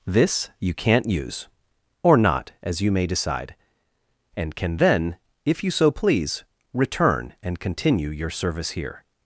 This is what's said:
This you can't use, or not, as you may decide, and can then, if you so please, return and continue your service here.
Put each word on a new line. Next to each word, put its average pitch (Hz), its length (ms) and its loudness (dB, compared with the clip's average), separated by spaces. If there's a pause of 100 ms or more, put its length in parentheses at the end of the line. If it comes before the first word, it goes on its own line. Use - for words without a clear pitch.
This 104 440 2 (100)
you 90 140 -2
can't 113 320 2
use, 76 420 -4 (560)
or 165 140 8
not, 87 340 2 (120)
as 87 180 -4
you 101 100 2
may 92 160 2
decide, 69 480 -4 (800)
and 80 200 -4
can 85 220 -4
then, 85 400 2 (280)
if 160 180 -2
you 190 80 -2
so 156 200 4
please, 113 520 -2 (300)
return 120 600 0 (100)
and 90 160 -4
continue 87 500 -2
your 76 200 -6
service 82 420 -6
here. 73 320 -10 (220)